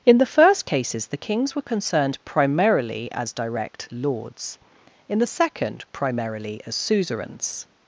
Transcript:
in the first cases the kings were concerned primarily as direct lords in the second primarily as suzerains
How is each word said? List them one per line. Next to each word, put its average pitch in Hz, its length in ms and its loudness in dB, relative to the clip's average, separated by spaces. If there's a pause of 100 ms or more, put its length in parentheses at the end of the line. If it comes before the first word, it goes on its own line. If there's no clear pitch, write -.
in 240 120 8
the 254 80 6
first 349 400 6
cases 123 420 -2
the - 100 -6
kings 240 380 -2
were 285 60 -4
concerned 156 640 0
primarily 139 880 2
as 117 200 -6
direct 113 580 -6
lords 123 680 -6 (520)
in 208 100 2
the 233 80 4
second 120 640 -2
primarily 110 760 -4
as 120 100 -8
suzerains - 960 -2 (220)